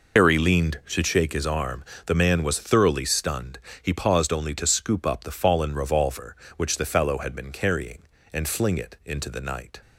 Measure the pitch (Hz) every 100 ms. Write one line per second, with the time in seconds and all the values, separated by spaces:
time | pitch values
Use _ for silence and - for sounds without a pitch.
0 | _ 110 87 80 85 90 82 76 - -
1 | 82 92 80 73 76 78 65 62 - -
2 | - 85 90 87 73 - - 113 95 69
3 | 67 - 82 69 64 65 - - - 90
4 | 110 90 78 80 78 73 - - - 104
5 | 80 64 - - 92 85 76 71 69 78
6 | 69 67 62 - - - - - 69 87
7 | 73 67 67 65 67 67 101 82 64 -
8 | - _ _ 76 78 - 113 82 - -
9 | - 73 67 64 67 64 - - _